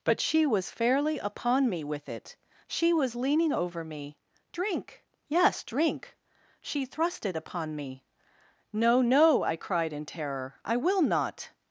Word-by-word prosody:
But - - +2
she 315 -1 +3
was 200 -8 0
fairly 275 +5 +1
upon 245 +5 +1
me 175 -7 -3
with 145 0 -6
it. - - -9 0.3
She 335 0 +2
was 275 -8 +2
leaning 290 +6 +2
over 175 -1 -2
me. 150 -2 -9 0.3
"Drink, 365 +2 -4 0.2
yes, 350 +4 +3
drink!" 320 - -2 0.4
She 285 -2 -3
thrust 325 +6 -2
it 195 -5 -2
upon 160 -1 -5
me. 135 -3 -8 0.7
"No, 235 +4 +4
no!" 280 +5 +6
I 160 - 0
cried 165 -2 -2
in 150 0 -7
terror. 140 -5 -6
"I 230 - 0
will 360 +9 +2
not!" - - -1
235 Hz, 155 wpm, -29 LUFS, -, 0.7 s, no